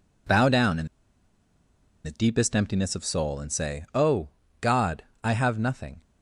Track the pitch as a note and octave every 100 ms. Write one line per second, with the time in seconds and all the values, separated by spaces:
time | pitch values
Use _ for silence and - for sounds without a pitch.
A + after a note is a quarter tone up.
0 | _ _ - G2+ C#3 B2+ A#2 E2 D#2+ _
1 | _ _ _ _ _ _ _ _ _ _
2 | D#2 - A2+ A2+ A#2 G#2+ G#2 F#2+ F#2+ -
3 | - F2 D2+ C#2+ D2 - D2+ D2 E2 C3
4 | D#3 A#2 D#2 _ _ _ A#2 B2+ G2 D#2
5 | _ _ A2+ A2+ B2+ A2 A#2 C3 D2 C#2
6 | _ _